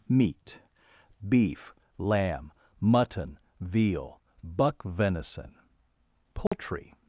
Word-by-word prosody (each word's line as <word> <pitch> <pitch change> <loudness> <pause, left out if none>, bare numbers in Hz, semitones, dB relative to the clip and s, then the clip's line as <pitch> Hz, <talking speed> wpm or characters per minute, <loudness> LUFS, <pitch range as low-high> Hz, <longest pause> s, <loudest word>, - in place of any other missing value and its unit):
MEAT. 125 - +2 0.7
Beef, 115 -2 +2 0.2
lamb, 95 -7 0 0.3
mutton, 120 +4 +3 0.2
veal, 95 +1 0 0.2
buck 135 - +1
venison. 95 -3 -3 0.8
POULTRY. - - -5
100 Hz, 70 wpm, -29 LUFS, 90-120 Hz, 0.8 s, mutton